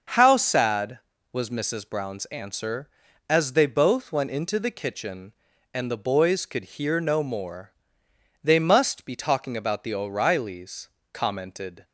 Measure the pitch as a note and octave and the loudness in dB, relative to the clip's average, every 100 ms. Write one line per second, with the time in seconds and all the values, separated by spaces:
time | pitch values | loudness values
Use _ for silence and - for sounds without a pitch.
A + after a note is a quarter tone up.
0 | - - B3+ C4 - D3 A2+ G#2 G#2 A#2+ | -2 6 6 6 4 2 2 0 -4 -10
1 | _ _ _ B2+ A2+ A#2 G2+ A2+ - G#2 | _ _ _ -6 -4 -4 -4 -8 -6 -6
2 | G2 G2 - C#3+ G2+ - A2 A#2 C#3+ _ | -6 -8 -10 -10 -10 -8 -6 -6 -10 _
3 | _ _ - D#3+ C#3 C3 D3 A#2 D#3+ B3+ | _ _ 2 2 4 2 4 4 4 4
4 | - D3+ C#3 C#3 E3+ G#3+ A3+ - C3 - | 0 -4 -2 -4 -4 -4 -4 -4 -8 -6
5 | G#2 F#2 F#2+ _ _ _ _ B2+ B2 A#2 | -10 -10 -16 _ _ _ _ -6 -4 -4
6 | B2+ C#3 E3+ F#3 - B2 F#2 - D3 E3 | 0 4 4 2 -4 -8 -8 -6 -2 -2
7 | D#3+ D#3 C#3+ A2 F2+ F2+ G2 _ _ _ | 0 -2 -2 -6 -6 -12 -16 _ _ _
8 | _ _ _ _ C#3+ D#3+ D#3+ A3 C4 - | _ _ _ _ 2 4 6 4 4 -6
9 | - B2 - C3+ - A#2 G#2+ G#2 A2+ G2+ | -10 -8 -2 -2 -2 -6 -4 -4 -4 -4
10 | G2+ G2+ C3 E3+ A2 F2+ F2+ - - _ | -4 0 0 0 -2 -10 -14 -16 -18 _
11 | _ - A2 G2+ F#2 - F#2+ F2 _ | _ -4 -4 -4 -10 -10 -10 -12 _